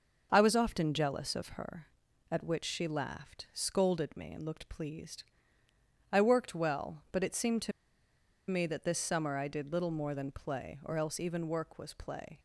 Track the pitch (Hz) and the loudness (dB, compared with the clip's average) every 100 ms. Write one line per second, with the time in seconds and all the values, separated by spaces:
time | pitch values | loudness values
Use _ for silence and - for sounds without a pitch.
0 | _ _ _ 190 214 233 233 - 156 147 | _ _ _ 8 8 6 2 2 2 2
1 | 143 - 139 - - - - 170 147 _ | 0 0 -4 -6 -6 -10 -10 -10 -16 _
2 | _ _ _ 165 160 165 - - 170 151 | _ _ _ -4 0 -2 -2 -4 -2 -2
3 | 131 - 143 - - - - - 190 170 | -4 -8 -14 -18 -12 -6 0 4 4 4
4 | 147 - 78 - 156 156 - - 151 156 | -2 -4 -10 -8 -8 -8 -12 -8 -8 -8
5 | 160 - - _ _ _ _ _ _ _ | -12 -14 -16 _ _ _ _ _ _ _
6 | _ 202 214 247 - 165 160 139 - 156 | _ 4 6 6 2 0 0 0 -4 -10
7 | _ 185 185 - 233 226 - - _ _ | _ 0 0 0 0 0 -2 -8 _ _
8 | _ _ _ _ - 180 170 156 - 170 | _ _ _ _ -2 0 0 0 0 -2
9 | - 170 151 139 143 147 143 170 175 160 | 0 0 0 0 -2 -2 -2 0 0 0
10 | 147 139 135 - - 131 82 131 - 156 | -2 -2 -4 -6 -4 -4 -6 -10 -4 -2
11 | 156 - 175 170 165 165 156 - - - | -2 -2 -2 -2 -2 -2 -4 -10 -14 -12
12 | - 143 - 143 | -10 -8 -10 -14